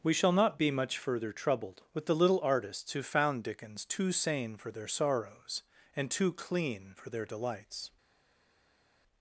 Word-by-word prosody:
We 160 0 +5
shall 180 +3 +6
not 205 +4 +5
be 150 -3 +4
much 130 -2 0
further 115 -4 -2
troubled 115 -5 -2
with 155 -2 -5
the 170 - +4
little 180 +3 +6
artists 135 -2 0
who 140 -3 -3
found 145 -4 +2
Dickens 105 -1 -8
too 190 -2 0
sane 135 -11 +1
for 115 +3 -9
their 110 -1 -10
sorrows 120 -7 -1 0.3
and 140 -2 -2
too 185 +5 +2
clean 125 - -3
for - - -14
their 115 -3 -4
delights. 110 -1 -6
135 Hz, 165 wpm, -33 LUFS, 110-160 Hz, 0.3 s, shall